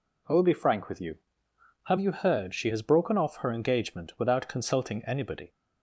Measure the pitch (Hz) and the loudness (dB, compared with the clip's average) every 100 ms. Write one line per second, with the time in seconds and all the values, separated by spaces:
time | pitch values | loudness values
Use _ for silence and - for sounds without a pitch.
0 | _ _ - 160 180 156 143 107 - - | _ _ 2 4 4 4 2 0 -2 -8
1 | 85 76 _ _ _ _ _ _ - 185 | -8 -10 _ _ _ _ _ _ -2 0
2 | 196 - 190 127 92 - 113 110 - 156 | 0 0 0 0 -2 -4 -2 -2 4 2
3 | 175 208 151 - 127 117 113 123 - 90 | 4 0 0 -2 -4 -2 0 0 -2 -8
4 | 82 - 120 127 - 127 - 131 - 107 | -14 -2 0 0 -2 -6 0 0 0 -6
5 | 120 135 117 78 - _ _ _ | -4 -4 -4 -8 -12 _ _ _